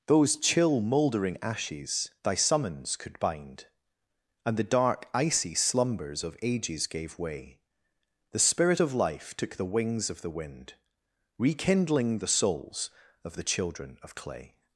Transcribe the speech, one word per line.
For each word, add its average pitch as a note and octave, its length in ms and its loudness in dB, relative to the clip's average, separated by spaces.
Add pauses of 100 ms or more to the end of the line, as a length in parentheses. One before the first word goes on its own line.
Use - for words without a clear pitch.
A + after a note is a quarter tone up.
"Those D3+ 300 6
chill D#3+ 440 4
mouldering A2 600 2
ashes D#2 720 -6 (100)
thy G2 120 2
summons F#2+ 640 0
could - 240 -14
bind, D2 460 -4 (800)
And A2+ 120 0
the A2+ 60 0
dark B2 500 2
icy B2 420 0
slumbers F#2 680 0
of E2 180 -8
ages A#2+ 460 -2
gave - 320 -8
way; C#2+ 400 -8 (720)
The A2 80 -4
spirit F3 420 4
of D3+ 140 2
life E2+ 420 0
took - 200 -6
the G2 100 -2
wings A2+ 460 -2
of E2+ 100 -10
the F2 80 -6
wind, D2 460 -10 (640)
Rekindling D3 800 2
the F#2+ 80 -4
souls - 640 0 (340)
of F2 100 -8
the F2 80 -8
children D2+ 600 -4
of - 120 -18
clay. C2 420 -12 (180)